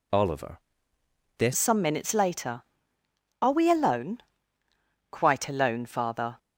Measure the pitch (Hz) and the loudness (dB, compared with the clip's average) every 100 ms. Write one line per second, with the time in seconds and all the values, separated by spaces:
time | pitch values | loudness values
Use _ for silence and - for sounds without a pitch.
0 | _ 101 98 73 - 87 _ _ _ _ | _ 2 2 -2 -10 -16 _ _ _ _
1 | _ _ _ _ 117 - - 220 165 151 | _ _ _ _ -2 0 0 2 0 -2
2 | - 220 190 170 131 120 _ _ _ _ | -2 0 0 -2 -8 -10 _ _ _ _
3 | _ _ _ _ 247 285 339 330 262 120 | _ _ _ _ 0 4 4 4 2 0
4 | 139 240 _ _ _ _ _ _ _ _ | -4 -10 _ _ _ _ _ _ _ _
5 | _ - 160 135 - 139 131 117 120 - | _ 2 2 2 -2 0 0 0 -6 -4
6 | 117 117 117 117 _ | -4 -4 -6 -8 _